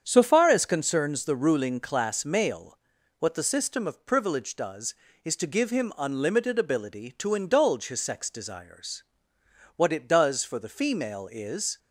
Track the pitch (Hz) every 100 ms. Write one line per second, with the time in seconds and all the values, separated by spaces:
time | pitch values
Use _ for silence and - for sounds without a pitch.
0 | - 247 240 311 339 208 - 165 - 165
1 | 147 143 - 131 151 151 131 123 - 135
2 | 110 - 143 196 185 82 85 _ _ _
3 | _ _ 160 - - 277 247 262 185 -
4 | - 262 202 139 - - 104 98 120 -
5 | _ _ 160 - 165 190 233 247 233 -
6 | 139 135 147 220 240 226 170 127 104 104
7 | 120 - 202 208 185 269 277 127 - 123
8 | - 110 - 117 101 92 87 85 - -
9 | _ _ _ _ _ _ - - 170 156
10 | 123 165 147 131 - 120 104 - 294 226
11 | 110 101 95 113 104 170 - - _